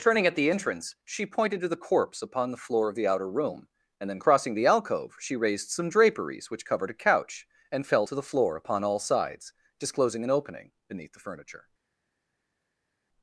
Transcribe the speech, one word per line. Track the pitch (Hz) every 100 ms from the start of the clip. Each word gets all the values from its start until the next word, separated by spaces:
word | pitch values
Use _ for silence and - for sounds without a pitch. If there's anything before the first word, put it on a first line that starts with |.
Turning | 233 220
at | 180
the | 156 143
entrance | 196 131 87 - -
she | - - 208
pointed | - 214 190
to | 175
the | 165
corpse | - 180 - -
upon | - 127 123
the | 123
floor | - 117 107
of |
the | 107
outer | 101 95 95
room, | 110 139 73 - _ _ _
and | 101
then | 95
crossing | 156 139 135
the | 107
alcove | 127 220 - 90 64 -
she | -
raised | 127 110 101 -
some | - 170
draperies | 196 220 220 80 58 -
which | 110
covered | - 104 95
a | -
couch | 208 143 - - - _ _
and | 135
fell | 139 127
to | 104
the | 139 -
floor | 139 104 80
upon | - 104
all | 101 101
sides, | - 123 73 - - _ _ _
disclosing | 139 - 123 113
an | 120
opening | 139 143 82 - _ _
beneath | 95 73
the | -
furniture. | 101 76 73 - _ _ _ _ _ _ _ _ _ _ _ _ _ _ _ _